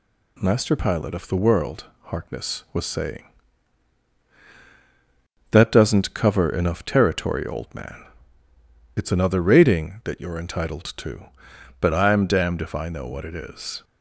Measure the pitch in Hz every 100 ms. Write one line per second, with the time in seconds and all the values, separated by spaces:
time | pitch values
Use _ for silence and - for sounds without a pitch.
0 | _ _ _ _ 95 120 - 151 104 85
1 | 85 90 - 92 110 101 64 76 - _
2 | - 85 - 64 - - _ - - -
3 | 76 - - _ _ _ _ _ _ _
4 | _ _ _ _ - - - _ _ _
5 | _ _ _ _ _ 110 113 120 107 104
6 | - - 113 101 85 85 87 85 - 139
7 | 98 - - 76 - 57 - - - -
8 | - - - _ _ _ _ _ _ -
9 | - 90 92 92 87 135 151 87 78 104
10 | - - 90 82 85 - 82 73 - -
11 | - 50 - _ - - - - 90 80
12 | 101 104 95 95 87 85 - 78 82 80
13 | 62 65 80 82 64 - - - _ _